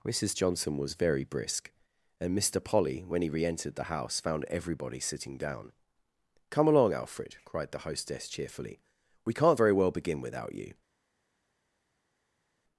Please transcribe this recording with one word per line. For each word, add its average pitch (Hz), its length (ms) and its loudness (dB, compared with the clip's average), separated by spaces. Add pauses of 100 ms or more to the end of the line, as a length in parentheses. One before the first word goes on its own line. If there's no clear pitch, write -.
Missus 110 300 -2
Johnson 87 440 0
was 71 180 -4
very 76 280 4
brisk, - 480 -4 (480)
and 90 140 -2
Mister 98 260 0
Polly, 82 480 2
when 87 140 0
he 82 80 0
re 80 160 0
entered 82 300 -4
the 69 160 -6
house 69 280 -4
found 78 280 -2
everybody 78 520 -6
sitting 67 380 -8
down. 64 380 -8 (760)
"Come 156 180 4
along, 131 260 6
Alfred," - 500 -8
cried 78 280 -6
the 73 80 -8
hostess - 500 -6
cheerfully. 65 500 -10 (460)
"We 113 80 -2
can't 151 260 6
very 107 160 6
well 95 160 6
begin 80 320 -2
without 58 320 -8
you. 50 220 -12 (2000)